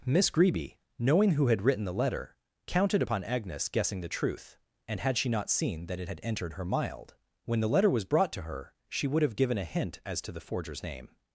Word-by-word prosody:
Miss 165 +10 +5
Greeby, 175 +1 +3 0.2
knowing 165 - +5
who 145 -4 +3
had 115 -4 +3
written 115 -2 +2
the 90 - -4
letter, - - -2 0.3
counted 195 +2 +3
upon 110 -6 -1
Agnes 105 - -2
guessing 95 - 0
the 85 - -7
truth, - - -4 0.3
and - - -4
had 130 -3 +1
she 130 - +2
not 110 -3 -1
seen 85 +1 0
that 90 0 -5
it 90 - -6
had - - -8
entered 105 -8 -4
her 95 -2 -6
mild, - - -3 0.3
when 115 -1 0
the 110 - +2
letter 200 - +5
was 115 - +1
brought 160 - +3
to 95 - -6
her, 80 -5 -9 0.2
she 140 - -1
would 155 +3 +1
have 135 -8 +2
given 125 -1 +2
a 100 - -2
hint 85 - -4
as - - -3
to - - -9
the - - -9
forger's - - -6
name. - - -10
115 Hz, 225 wpm, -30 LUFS, 95-150 Hz, 0.3 s, Miss